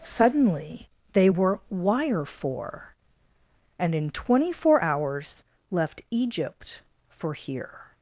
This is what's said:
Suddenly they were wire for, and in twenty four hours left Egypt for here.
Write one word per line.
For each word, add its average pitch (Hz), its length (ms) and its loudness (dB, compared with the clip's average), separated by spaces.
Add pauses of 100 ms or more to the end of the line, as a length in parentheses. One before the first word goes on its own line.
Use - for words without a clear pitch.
Suddenly 220 840 2 (240)
they 190 160 6
were 185 320 2 (100)
wire 202 560 -2
for, - 680 -8 (840)
and 165 160 0
in 156 160 -2
twenty 277 420 2
four 302 320 4
hours 147 640 -4 (280)
left 165 300 -2 (100)
Egypt 233 720 -6 (280)
for 156 240 -8
here. - 540 -10 (140)